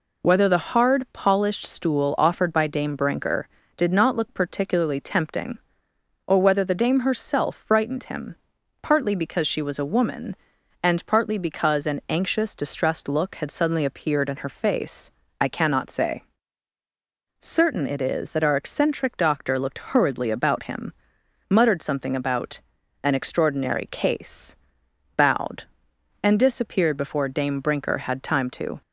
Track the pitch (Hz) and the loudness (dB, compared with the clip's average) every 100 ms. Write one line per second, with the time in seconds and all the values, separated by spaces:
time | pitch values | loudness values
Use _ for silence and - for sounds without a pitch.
0 | _ _ 175 185 202 175 - 233 247 269 | _ _ 2 4 4 2 2 2 4 2
1 | 254 - 202 196 208 - - - 165 147 | -2 -2 2 2 0 -4 -10 -4 0 2
2 | 143 143 160 170 175 156 156 147 147 143 | 0 2 2 2 0 0 0 -2 -2 0
3 | 143 143 78 80 - _ _ - 175 185 | -2 0 -2 -2 -4 _ _ -2 2 4
4 | 247 226 220 - 180 - 160 175 160 139 | 2 2 -6 -4 -4 -2 0 0 0 -2
5 | - 185 156 - - - _ _ _ _ | -2 -2 0 -4 -6 -10 _ _ _ _
6 | _ _ - 190 190 196 185 180 240 269 | _ _ 0 4 6 4 0 0 2 2
7 | 247 254 - 254 147 - _ 220 220 131 | 0 -2 -2 0 0 -4 _ 2 2 -8
8 | - - - 170 _ _ _ _ - - | -8 -8 -8 -14 _ _ _ _ 0 2
9 | 208 196 165 - 156 - 143 143 143 214 | 2 -2 -2 -2 -2 -2 -4 -4 -2 0
10 | 208 - 82 185 _ _ _ _ 180 170 | 0 -4 -10 -10 _ _ _ _ 0 0
11 | - 214 226 214 170 - 156 151 151 143 | 2 0 2 -2 -4 0 0 2 -2 -6
12 | - 160 190 - 220 - 151 - 160 160 | -2 -2 -2 -2 -4 -4 -8 0 -2 0
13 | - 143 185 - 147 - 165 165 139 - | -2 -2 -2 -4 -8 -2 0 2 -2 -2
14 | - 147 139 135 139 - 214 - - - | -2 0 0 -4 -8 -2 -2 -2 -4 -10
15 | - _ _ _ 139 - 156 135 - - | -12 _ _ _ 0 2 0 0 -2 -2
16 | 87 - _ _ _ _ _ _ _ _ | -2 -4 _ _ _ _ _ _ _ _
17 | _ _ _ _ - - 339 - 139 139 | _ _ _ _ -4 0 2 0 -4 -2
18 | 131 - - - 156 143 - - 302 277 | -2 -2 -4 0 2 0 -2 0 0 0
19 | 254 - 165 143 - 131 131 - - 262 | -4 0 0 0 -2 -2 -2 -6 -2 2
20 | 165 123 123 110 156 - - - - - | 2 0 -2 0 0 0 -4 -8 -10 -14
21 | _ _ _ _ _ 202 240 175 - 139 | _ _ _ _ _ 4 4 2 -2 -4
22 | 135 131 131 123 - - _ _ _ _ | -2 -2 0 -2 -4 -12 _ _ _ _
23 | 143 135 - - 160 139 131 - - - | 0 0 0 2 2 2 -2 -4 -4 -2
24 | 185 - - - - - _ _ _ _ | -2 -2 -8 -16 -16 -20 _ _ _ _
25 | _ - 143 - - - - _ _ _ | _ 2 4 2 -4 -8 -16 _ _ _
26 | _ _ 208 208 262 - 226 - 165 143 | _ _ 2 4 2 2 -2 0 0 0
27 | 143 147 135 135 143 139 143 147 - - | -2 -2 -2 -2 -2 -2 0 -2 -2 -4
28 | - 131 - 147 127 - - - _ | -2 -6 -2 0 0 -4 -6 -6 _